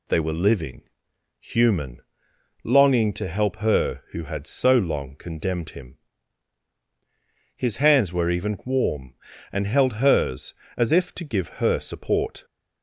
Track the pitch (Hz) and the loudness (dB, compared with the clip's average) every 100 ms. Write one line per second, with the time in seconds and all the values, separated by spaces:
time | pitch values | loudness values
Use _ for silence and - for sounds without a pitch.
0 | _ 85 78 80 98 107 73 64 _ _ | _ 0 0 0 2 2 -2 -10 _ _
1 | _ _ _ _ - 117 120 92 67 62 | _ _ _ _ -6 2 4 2 -2 -10
2 | _ _ _ _ _ _ - 135 139 127 | _ _ _ _ _ _ 2 4 6 4
3 | 110 - 95 92 104 - 110 98 73 67 | 0 -2 -4 0 0 0 2 2 0 -6
4 | _ 85 76 78 73 - 127 131 87 76 | _ -8 -6 -8 -6 0 2 2 2 -4
5 | 69 71 87 80 95 90 82 - 65 62 | -6 -10 -10 -4 -4 -4 -6 -10 -14 -20
6 | _ _ _ _ _ _ _ _ _ _ | _ _ _ _ _ _ _ _ _ _
7 | _ _ _ _ _ _ 123 - 147 147 | _ _ _ _ _ _ -4 2 2 4
8 | 92 87 85 87 101 104 123 131 104 73 | 2 0 0 0 -2 -4 -2 0 0 -2
9 | 65 _ - - - 101 101 131 131 107 | -10 _ -20 -20 -8 -4 0 2 2 2
10 | 139 113 73 65 - _ - - 117 165 | 2 4 2 -6 -10 _ -16 -2 2 2
11 | - - 151 101 87 - 113 82 - - | 0 -12 -4 -2 -2 -2 0 0 -4 -10
12 | - 98 71 - _ _ _ _ | -2 0 0 -8 _ _ _ _